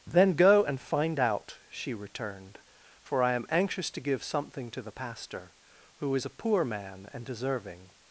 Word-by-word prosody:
"Then 185 +2 +6
go 200 +5 +9
and 140 -5 -3
find 155 0 0
out," 115 -5 0
she - - -6
returned, 100 -2 -9 0.4
"for 130 - 0
I 125 0 +4
am 120 -1 -2
anxious 180 +1 +1
to - - -8
give 135 -1 -1
something 140 -5 -4
to 130 - -7
the 110 -2 -12
pastor, 120 0 -9 0.5
who 140 -2 -1
is 135 - 0
a - - -5
poor 210 -7 +1
man 100 -3 -8
and 120 - -10
deserving." 115 -8 -5
130 Hz, 180 wpm, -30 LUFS, 110-155 Hz, 0.5 s, go